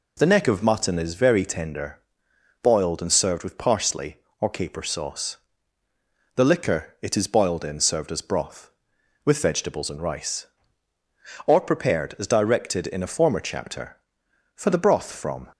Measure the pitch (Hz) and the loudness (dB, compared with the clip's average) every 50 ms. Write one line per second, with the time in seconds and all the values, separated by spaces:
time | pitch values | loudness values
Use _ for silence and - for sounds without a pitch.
0 | _ _ _ - 147 170 202 202 - 135 104 92 104 113 113 104 - - 87 85 | _ _ _ 2 4 6 6 4 4 2 0 4 2 2 2 2 0 -2 -2 -2
1 | 82 85 85 85 123 127 117 101 92 - - 90 82 80 73 71 71 71 - _ | -2 -4 -2 2 4 6 6 4 2 0 -4 -6 -6 -6 -6 -8 -8 -10 -12 _
2 | _ _ _ _ _ _ _ _ _ _ _ _ - 123 117 104 92 87 85 - | _ _ _ _ _ _ _ _ _ _ _ _ 4 4 4 6 4 0 -2 -4
3 | 90 85 - - - 95 87 82 - 92 - - - 135 110 98 - - - - | -2 0 0 2 2 0 -2 -2 -6 -10 -10 -2 0 2 2 2 0 -4 -4 -4
4 | 69 76 - _ _ _ _ _ - 104 - - 92 76 - 82 - - - 85 | -10 -10 -12 _ _ _ _ _ -4 -4 -2 -4 -6 -6 -6 -10 -8 -6 -6 -6
5 | 76 69 - - - - - _ _ _ _ _ _ _ _ _ _ _ _ _ | -6 -8 -8 -8 -8 -8 -10 _ _ _ _ _ _ _ _ _ _ _ _ _
6 | _ _ _ _ _ _ _ - 131 139 175 170 - - 90 78 - - _ _ | _ _ _ _ _ _ _ 2 4 4 4 2 2 -2 -2 -2 -4 -10 _ _
7 | - 98 - 107 95 - - 113 101 90 85 80 - 73 73 76 - - - 78 | -8 -4 -2 -2 -2 2 2 2 2 2 0 -4 -6 -8 -4 -2 -2 -2 -2 -2
8 | 76 - 82 78 - - 101 85 71 - - - - _ _ _ _ _ _ _ | -6 -6 -8 -10 -4 -2 -2 -2 -2 -4 -12 -20 -20 _ _ _ _ _ _ _
9 | _ _ _ _ _ 147 147 147 - - 127 - - 85 - 76 73 - 73 76 | _ _ _ _ _ 0 2 2 2 0 0 0 -6 -6 -8 -6 -8 -8 -8 -4
10 | 85 82 71 - - - - - - _ _ _ _ _ _ _ _ _ _ _ | -4 -4 -6 -6 -8 -8 -8 -8 -10 _ _ _ _ _ _ _ _ _ _ _
11 | _ _ _ _ _ - - - - - 147 185 185 - 165 - - 135 87 78 | _ _ _ _ _ -20 -18 -6 4 6 6 6 6 2 -2 0 2 0 0 0
12 | 73 - - - 101 - 123 107 104 107 120 - - - - 95 85 - - 92 | -2 -6 -8 -10 -2 2 2 2 4 4 2 0 0 -4 -4 -4 -4 -4 -6 -6
13 | 92 - - - 165 160 107 78 - - - 67 58 - - - 64 - - _ | -6 -6 0 2 2 2 2 0 -4 -6 -8 -8 -10 -10 -12 -12 -12 -12 -14 _
14 | _ _ _ _ _ _ _ _ _ _ _ - - 202 175 175 175 208 160 98 | _ _ _ _ _ _ _ _ _ _ _ -2 0 2 2 4 4 4 4 4
15 | - - - - - 80 65 64 64 - _ | 0 -8 -14 -8 -8 -8 -8 -8 -12 -18 _